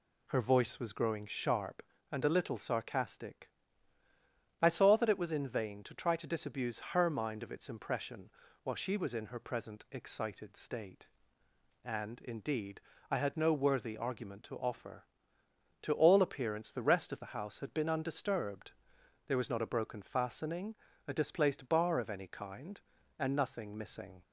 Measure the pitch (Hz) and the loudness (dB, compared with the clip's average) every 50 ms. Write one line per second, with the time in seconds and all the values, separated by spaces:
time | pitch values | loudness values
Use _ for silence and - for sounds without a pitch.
0 | _ _ _ _ _ _ - 131 110 113 131 127 120 - - - 127 107 - - | _ _ _ _ _ _ 0 2 6 6 6 6 6 4 -2 -6 -6 -6 -2 0
1 | 120 110 110 104 104 101 - - - 151 123 107 98 95 - - - _ _ _ | 0 0 0 -2 -6 -6 -6 -2 2 2 2 2 0 -4 -8 -12 -20 _ _ _
2 | _ _ 160 135 131 147 165 - 127 - 123 107 - - 127 113 - - - 135 | _ _ -4 0 0 2 2 2 0 0 -4 -4 0 0 0 0 0 0 -2 -2
3 | 123 - - - 117 104 - _ - _ _ _ _ _ _ _ _ _ _ _ | -2 -2 -6 -10 -10 -12 -12 _ -20 _ _ _ _ _ _ _ _ _ _ _
4 | _ _ _ _ _ _ _ _ _ _ _ _ 165 170 - - 196 196 208 214 | _ _ _ _ _ _ _ _ _ _ _ _ 4 4 6 8 8 8 8 8
5 | 240 220 208 - 175 160 165 147 139 131 110 120 110 104 101 101 104 - 143 - | 6 2 2 0 0 -2 0 -2 -2 0 0 0 0 0 -6 -10 -12 -12 -12 -2
6 | - 170 165 - - 127 170 151 - 139 120 139 127 120 113 - - - - 180 | 0 0 0 0 -2 -4 -4 -4 -4 -6 -4 -2 -2 -2 -2 -6 -10 0 2 2
7 | 175 170 156 123 113 110 110 110 113 101 120 - - - 117 107 - - 131 113 | 4 4 2 0 -2 -2 -4 -6 -6 -8 -8 -10 -8 -10 -8 -8 -2 -2 -2 -2
8 | - - 120 107 92 - _ - - - _ _ _ 135 123 - - - 196 202 | -2 -8 -10 -12 -14 -16 _ -20 -20 -20 _ _ _ -6 -4 -4 -2 -2 0 0
9 | 185 135 113 113 110 104 123 117 _ - 131 117 - 113 107 107 - _ - 127 | 0 -2 -2 -4 -4 -4 -8 -10 _ -2 -4 -4 -4 -6 -12 -12 -12 _ -12 -10
10 | - - - - 117 110 101 - 110 101 - - - - - 117 107 95 - _ | -8 -8 -6 -4 -4 -4 -4 -10 -14 -14 -14 -16 -8 -6 -6 -6 -6 -8 -14 _
11 | - _ _ _ _ _ _ _ _ _ _ _ _ _ _ _ _ 127 113 107 | -20 _ _ _ _ _ _ _ _ _ _ _ _ _ _ _ _ -4 -4 -2
12 | 107 107 117 - - - 117 110 - 151 147 117 101 98 98 - _ - - - | -4 -4 -8 -10 -8 -8 -8 -4 -2 0 0 0 -2 -4 -10 -14 _ -20 -20 -20
13 | _ _ 135 127 139 139 - 160 156 165 156 139 135 139 139 127 - 117 110 113 | _ _ 0 0 0 0 0 2 2 2 4 4 4 4 4 2 0 -4 -6 -4
14 | 120 123 123 104 117 98 98 101 - - 135 - - 123 120 - - 101 95 98 | -4 -4 -4 -4 -8 -10 -10 -12 -10 -10 -8 -2 -2 -2 -2 -4 -12 -14 -14 -14
15 | - _ _ _ _ _ _ _ _ _ _ _ _ _ _ _ - - 147 - | -18 _ _ _ _ _ _ _ _ _ _ _ _ _ _ _ -2 -2 4 8
16 | 160 170 190 202 190 - - - 123 110 104 107 110 - - 127 113 135 170 180 | 8 8 10 8 6 2 0 -4 -2 -2 -2 -4 -8 -6 -8 -2 4 4 4 4
17 | - - 131 - - - - 120 104 107 - - 147 127 _ 156 151 160 160 160 | 2 -6 -8 -10 -10 -8 -6 -6 -6 -6 -6 -8 -10 -4 _ -2 0 0 0 -2
18 | 156 165 - - - 208 202 175 117 101 101 95 - - - _ _ - - - | -2 -6 -8 -4 -2 0 0 0 0 -2 -4 -8 -14 -20 -20 _ _ -20 -20 -20
19 | - _ _ _ _ - 139 127 120 - 127 110 104 101 - 117 110 - - 104 | -20 _ _ _ _ 0 0 0 2 0 0 -2 0 2 2 0 0 0 -6 -12
20 | - - - 127 123 127 - - 156 151 165 175 190 220 220 _ - - - _ | -12 -2 0 0 0 0 -2 -4 -4 -2 -4 -4 -6 -8 -10 _ -20 -20 -20 _
21 | _ - 131 - 147 - - - 151 143 135 - 135 - 160 160 175 175 170 131 | _ -4 0 0 0 0 2 2 2 2 2 0 0 4 4 4 6 4 2 0
22 | 110 104 104 95 95 90 - - 107 95 98 107 143 180 208 - _ _ _ _ | 0 -2 -4 -6 -6 -10 -8 -8 -8 -8 -8 -10 -10 -10 -12 -12 _ _ _ _
23 | _ _ _ - 147 131 139 143 135 - - - 110 104 104 107 107 - - - | _ _ _ -2 0 2 2 2 0 0 -2 -10 -8 -6 -6 -6 -6 -6 -6 -8
24 | 98 98 95 90 - _ | -10 -10 -14 -18 -20 _